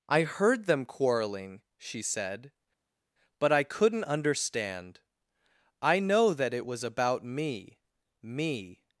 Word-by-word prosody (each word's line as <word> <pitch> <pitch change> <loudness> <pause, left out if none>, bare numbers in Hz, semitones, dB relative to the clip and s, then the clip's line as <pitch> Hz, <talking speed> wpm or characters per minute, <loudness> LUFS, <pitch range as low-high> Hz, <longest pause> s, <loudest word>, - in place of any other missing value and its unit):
"I 150 +3 +5
heard 210 - +2
them 140 -8 +1
quarreling," 105 -6 -2 0.2
she 115 - -9
said, 105 +5 -4 0.9
"but 150 +1 +4
I 145 -1 +6
couldn't 220 +9 +1
understand. 110 - -2 0.8
I 165 +5 +4
know 205 +2 +5
that 135 -6 -1
it 120 0 -5
was 125 0 -7
about 125 +1 -1
me 125 -5 -7 0.4
me. 120 - -6
135 Hz, 120 wpm, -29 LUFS, 115-155 Hz, 0.9 s, I